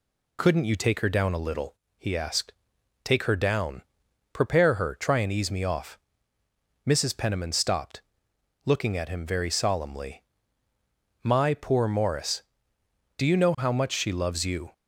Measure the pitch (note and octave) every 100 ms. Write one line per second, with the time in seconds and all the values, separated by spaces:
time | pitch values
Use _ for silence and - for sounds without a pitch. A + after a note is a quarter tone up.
0 | _ _ _ - F3+ E3 A2+ G#2+ A#2 A2
1 | G#2 G2 F#2+ E2+ D#2+ D2+ C#2 _ _ _
2 | G#2 E2+ D2+ - - _ _ _ _ _
3 | - C3 - G2 G2 G#2+ E2 C2 _ _
4 | _ _ _ - C3+ D#3 E3+ G#2 E2 C#2
5 | - C3+ G2+ G#2 F#2 F#2+ F#2 D2+ - -
6 | _ _ _ _ _ _ _ _ - D3
7 | C3+ - A2+ F#2+ E2+ - - F2+ C#2 -
8 | _ _ _ _ _ _ - C#3+ A#2 F#2
9 | E2+ F2+ E2 F#2 F2 - G#2+ F#2 D2 C#2
10 | C2+ - _ _ _ _ _ _ _ _
11 | _ _ A#2 B2 D3 D3 - B2+ A2 G#2
12 | G#2 D2+ - - _ _ _ _ _ _
13 | _ - C#3 F#3 F3+ - B2+ B2 C3+ -
14 | - F2+ F2 E2+ F#2 F2 D#2+ _